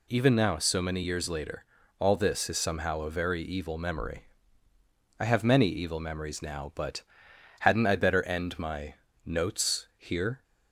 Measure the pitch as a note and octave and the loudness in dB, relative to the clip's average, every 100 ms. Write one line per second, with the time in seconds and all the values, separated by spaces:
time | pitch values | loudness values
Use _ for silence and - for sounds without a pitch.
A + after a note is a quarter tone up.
0 | _ A#2+ C3+ A2+ G#2+ E2+ - F#2+ F2+ F#2 | _ 2 4 4 2 2 0 0 -2 -2
1 | F2 F2 E2+ D#2+ D2 - _ _ _ _ | -2 -2 -2 -4 -6 -10 _ _ _ _
2 | G2 G2+ F#2+ C#2+ - - - D#2+ E2 D#2 | 2 4 2 0 -4 -2 -2 -2 -2 -4
3 | D#2 E2 F2 F2 D#2+ F#2 E2 D#2+ F2 D#2 | -4 -2 0 -2 -2 -4 -4 -4 -4 -4
4 | A#1 - - _ _ _ _ _ _ _ | -6 -8 -16 _ _ _ _ _ _ _
5 | _ _ A2+ A#2 A2+ C3+ G2+ D#2+ E2+ D#2+ | _ _ 2 2 6 6 6 2 -4 -4
6 | D#2+ D#2 D2+ D2+ D2+ D2 C#2+ - D2+ - | -4 -6 -6 -8 -8 -8 -8 -6 -6 -6
7 | _ - - - - - G#2 G#2 A2 F#2+ | _ -20 -20 -20 -20 2 4 4 2 4
8 | F#2+ F#2 F2 F2 F2+ - D#2+ D2+ D2 - | 4 2 0 -2 -4 -6 -6 -6 -8 -14
9 | _ _ - E2 F2+ - - - - _ | _ _ -4 -2 -2 -2 -2 -2 -8 _
10 | - F2 G2+ C3+ _ _ _ | -6 -2 -2 -4 _ _ _